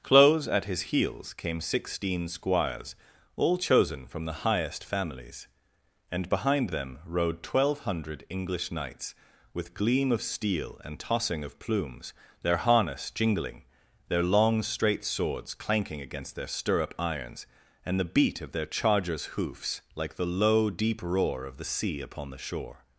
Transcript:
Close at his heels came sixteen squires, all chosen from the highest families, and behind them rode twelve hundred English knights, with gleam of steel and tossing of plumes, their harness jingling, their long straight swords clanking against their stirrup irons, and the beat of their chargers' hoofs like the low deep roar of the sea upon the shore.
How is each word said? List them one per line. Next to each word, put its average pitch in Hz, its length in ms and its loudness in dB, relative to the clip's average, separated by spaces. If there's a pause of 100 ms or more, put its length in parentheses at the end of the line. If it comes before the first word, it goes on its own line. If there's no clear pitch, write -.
Close 143 440 10
at 101 180 2
his 95 180 -2
heels 73 500 -2
came 82 280 -4
sixteen - 640 -2
squires, 78 680 -2 (400)
all 175 220 2
chosen 78 500 2
from 82 180 -6
the 80 160 -6
highest 90 420 0
families, 67 640 -6 (640)
and 90 160 -2
behind 110 440 0
them 69 360 -6
rode 85 380 0
twelve 139 360 0
hundred 78 500 -4
English 92 420 -4
knights, 71 420 -8 (380)
with - 220 -6
gleam 127 360 2
of 117 120 2
steel 82 600 -2
and 76 160 -10
tossing 90 440 -2
of - 160 -10
plumes, 78 540 -4 (280)
their 87 160 2
harness 104 520 2
jingling, 82 560 0 (420)
their 87 160 2
long 107 380 4
straight - 420 0
swords 73 500 -4
clanking 98 460 -2
against 69 340 -10
their 69 140 -6
stirrup - 500 0
irons, 71 480 -4 (380)
and 92 160 0
the 87 100 0
beat 143 300 2
of 73 120 -8
their 78 140 -2
chargers' 90 680 0
hoofs - 460 -4 (140)
like 80 200 -4
the 90 100 0
low 107 440 4
deep 110 320 0
roar 87 420 0
of 67 140 -10
the - 60 -10
sea 80 360 -4
upon 69 300 -8
the 67 80 -10
shore. 64 460 -8 (140)